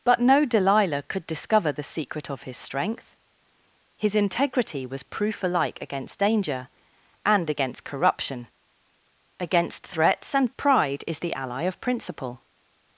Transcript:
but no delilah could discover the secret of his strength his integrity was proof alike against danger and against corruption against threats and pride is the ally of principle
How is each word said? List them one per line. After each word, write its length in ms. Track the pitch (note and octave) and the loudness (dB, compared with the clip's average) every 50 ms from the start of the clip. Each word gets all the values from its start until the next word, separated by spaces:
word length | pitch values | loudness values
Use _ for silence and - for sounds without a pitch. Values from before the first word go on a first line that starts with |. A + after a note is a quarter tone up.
| _ | _
but 160 | B3 A#3+ - | 2 2 4
no 260 | A#3+ B3 C4+ D4 D4+ | 6 6 6 6 4
delilah 580 | A#3+ - G#3 F#3 F#3+ G3+ G#3+ G#3 F3 D3 C#3+ C#3 | 4 2 4 4 6 4 4 4 2 0 -4 -4
could 240 | _ - F#3+ E3 | _ -8 -8 -4
discover 440 | - D#3+ - - - G#3+ G#3+ E3+ D3+ | -2 -4 -4 0 2 2 2 2 2
the 120 | C#3 - C#3 | -2 -2 -4
secret 480 | - - E3 D3 _ - D3+ - - | -4 -4 -4 -6 _ -8 -8 -6 -6
of 120 | C#3+ - - | -8 -8 -8
his 140 | C3+ B2 | -6 -4
strength 580 | - - - - C#3 D3+ G3+ A#3 - - _ _ _ _ _ _ _ _ _ _ _ _ _ _ _ _ _ _ | -4 -4 -2 -4 -4 -2 -2 -4 -8 -12 _ _ _ _ _ _ _ _ _ _ _ _ _ _ _ _ _ _
his 200 | _ - G#3 G3 | _ -2 0 2
integrity 720 | G#3+ G#3 G3 - - C#4 C4+ - B3+ A#3 - - C#3 C3 | 2 2 2 2 0 0 0 2 -2 -2 0 -4 -6 -6
was 160 | B2 C3 C3+ - | -6 -8 -8 -8
proof 400 | _ - - G#3 G#3+ G#3+ - - | _ -4 -2 -2 -2 -2 -2 -4
alike 360 | F3+ F3+ F3 D3+ B2 - - | 0 0 0 0 0 -2 -8
against 420 | D3 - - C#3 C#3 - - - | -10 -8 -8 -8 -6 -8 -2 0
danger 500 | G3+ G#3 A3+ G#3+ F#3 D#3+ C3+ B2+ B2+ - _ _ _ _ _ _ _ _ _ _ _ | 0 2 2 2 0 0 -4 -6 -8 -12 _ _ _ _ _ _ _ _ _ _ _
and 260 | G3 G#3+ G3 G3+ D#3+ | 2 2 2 2 -2
against 340 | D3 - C3+ B2+ B2 - _ | -2 -2 -2 -2 -2 -8 _
corruption 600 | - - C3+ D#3+ F#3 - - - - C3+ B2 A#2+ _ _ _ _ _ _ _ _ _ _ _ _ _ _ _ _ _ _ _ | -8 -4 2 2 2 2 0 -6 -6 -6 -8 -10 _ _ _ _ _ _ _ _ _ _ _ _ _ _ _ _ _ _ _
against 440 | F3+ E3 - E3+ E3+ - - - - | -4 0 2 2 2 0 -4 -8 -8
threats 520 | - - D#3+ D#3 F#3 - - - - - | -6 0 4 4 4 4 2 -4 -2 0
and 160 | C4+ C4+ A#3 _ | 0 0 0 _
pride 460 | - - C#4+ C4+ G#3 D#3 C#3 C#3 - - | 0 2 4 4 4 2 0 -2 -6 -6
is 120 | - D#3+ - | -6 -6 -4
the 140 | - E3+ - | -4 -6 -4
ally 280 | - C3+ B2+ B2 C3 | -6 -6 -6 -6 -2
of 180 | D#3 F#3 - _ | -4 -4 -4 _
principle 600 | - - - D#3+ - - D3 - C#3 B2 B2 - _ _ _ _ _ _ _ _ _ _ _ | -4 -4 -4 -2 -4 -6 -6 -6 -8 -10 -10 -12 _ _ _ _ _ _ _ _ _ _ _